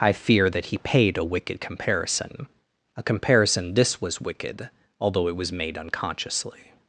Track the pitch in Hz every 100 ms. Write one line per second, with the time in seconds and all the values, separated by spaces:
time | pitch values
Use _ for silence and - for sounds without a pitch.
0 | 107 98 - 107 95 90 - - - 139
1 | 104 87 85 90 - 92 - 85 - 92
2 | 82 - - - - _ _ _ _ -
3 | - 110 - 120 104 - 87 101 127 -
4 | 90 - - 82 71 - - _ _ _
5 | 104 98 87 87 87 90 80 78 80 -
6 | 90 82 - - 156 - - _